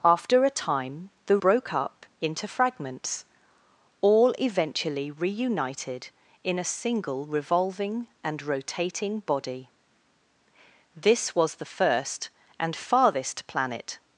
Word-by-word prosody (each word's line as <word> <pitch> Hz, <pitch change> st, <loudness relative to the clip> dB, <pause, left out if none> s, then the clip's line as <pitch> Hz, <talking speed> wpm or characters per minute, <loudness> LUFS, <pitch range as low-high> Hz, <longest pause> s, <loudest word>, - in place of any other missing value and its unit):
After 170 Hz, +10 st, +6 dB
a 275 Hz, -, +6 dB
time, 150 Hz, -, -3 dB, 0.2 s
the 200 Hz, -, +6 dB
broke 195 Hz, +7 st, +4 dB
up -, -, -3 dB, 0.2 s
into 160 Hz, +5 st, -3 dB
fragments, 190 Hz, -, -2 dB, 0.8 s
all 220 Hz, +5 st, +7 dB
eventually 160 Hz, -, -1 dB
reunited 170 Hz, -, -3 dB, 0.4 s
in 180 Hz, -1 st, 0 dB
a 180 Hz, -, -3 dB
single 180 Hz, -, -2 dB
revolving 185 Hz, +9 st, -1 dB
and 155 Hz, -1 st, -4 dB
rotating 175 Hz, +9 st, -3 dB
body. 130 Hz, -6 st, -4 dB, 1.3 s
This 215 Hz, +8 st, +3 dB
was 165 Hz, -2 st, +3 dB
the -, -, -10 dB
first -, -, 0 dB, 0.3 s
and 165 Hz, -2 st, -2 dB
farthest 235 Hz, -, +2 dB
planet. 130 Hz, -6 st, -4 dB
175 Hz, 105 wpm, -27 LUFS, 145-210 Hz, 1.3 s, all